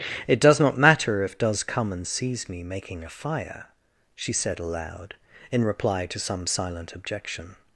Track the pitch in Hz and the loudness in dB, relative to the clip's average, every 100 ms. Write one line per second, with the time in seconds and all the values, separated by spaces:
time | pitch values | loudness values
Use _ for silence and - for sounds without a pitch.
0 | - - - 127 147 147 143 120 147 156 | -8 -8 0 6 8 8 4 8 6 6
1 | - 101 95 - 113 104 - - 107 90 | 2 0 0 0 0 0 -2 -2 -2 -4
2 | 90 - 127 120 - 87 87 95 - 90 | -6 -4 -4 -4 -8 -10 -8 -8 -8 -12
3 | 80 - 147 156 85 - - _ _ _ | -12 -8 -6 -4 -6 -12 -16 _ _ _
4 | _ - - 117 107 87 85 85 82 85 | _ -10 -4 -2 -2 -4 -4 -4 -6 -10
5 | 90 - _ - - 123 110 101 113 95 | -14 -18 _ -20 -2 0 0 0 0 0
6 | 90 101 - 92 90 - 90 85 85 90 | -2 -6 -4 -4 -2 -2 -2 -6 -10 -12
7 | - 104 - - 85 - _ | -8 -8 -8 -12 -12 -20 _